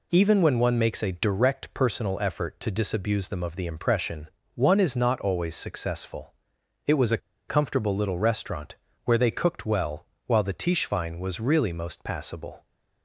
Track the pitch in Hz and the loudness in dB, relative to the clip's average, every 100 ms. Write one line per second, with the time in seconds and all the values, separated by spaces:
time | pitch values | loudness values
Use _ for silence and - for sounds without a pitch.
0 | _ 175 196 208 165 123 120 120 113 - | _ 4 4 6 4 4 2 4 2 2
1 | 101 87 107 98 127 - - - 127 - | -2 0 -2 2 2 0 -12 -2 0 0
2 | 107 95 101 - 85 _ 113 98 107 107 | -2 -2 -4 -4 -8 _ -4 0 0 0
3 | 92 101 92 92 87 87 87 82 - 101 | 0 -2 -2 -4 -4 -4 -6 -2 0 0
4 | - 80 76 _ _ - 139 202 175 123 | 0 -8 -12 _ _ 0 2 4 2 2
5 | 123 127 98 90 85 - - - 95 85 | 0 0 0 0 -2 -4 -6 -4 -4 -4
6 | - 76 - _ _ _ _ _ - 147 | -6 -10 -12 _ _ _ _ _ 0 2
7 | 117 113 _ _ _ 151 147 131 104 98 | 4 0 _ _ _ 0 2 0 0 0
8 | 101 90 113 113 - 80 73 - _ _ | 0 0 0 0 -4 -8 -8 -18 _ _
9 | - 117 120 - 175 - 107 101 78 76 | 0 2 2 2 -2 -2 -2 0 0 -6
10 | _ _ - 113 98 92 175 180 - 95 | _ _ 0 2 2 -2 -2 0 0 -2
11 | 82 82 92 92 117 160 107 82 85 - | -2 -4 -6 -4 0 2 0 -2 -6 -6
12 | - 82 - 82 82 - _ _ _ _ | -6 -6 -6 -8 -10 -14 _ _ _ _